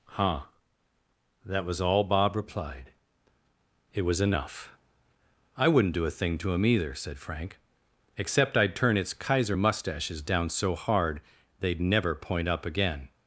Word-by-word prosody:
"Huh." - - -1 1.0
That 95 -1 -3
was 90 0 -4
all 95 +3 +4
Bob 100 +1 +3
replied. 80 -12 -7 1.0
It 100 - -1
was 90 +1 +1
enough. 100 0 -1 0.9
"I - - +4
wouldn't 120 - +5
do 85 -1 -1
a 80 - -1
thing 85 -3 -2
to 90 +1 -2
him, 95 +4 +1
either," 100 - +2
said - - -8
Frank. 80 +4 -10 0.6
"Except - - +2
I'd - - +4
turn 125 -4 +3
its 95 - -1
Kaiser 125 -7 +1
mustaches 95 -6 -1
down 85 0 0
so 90 +1 0
hard 85 -8 0 0.4
they'd 90 -3 -2
never 90 -2 +2
point 85 +2 -4
up 85 0 -2
again." 80 -6 -1
90 Hz, 150 wpm, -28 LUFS, 85-100 Hz, 1.0 s, wouldn't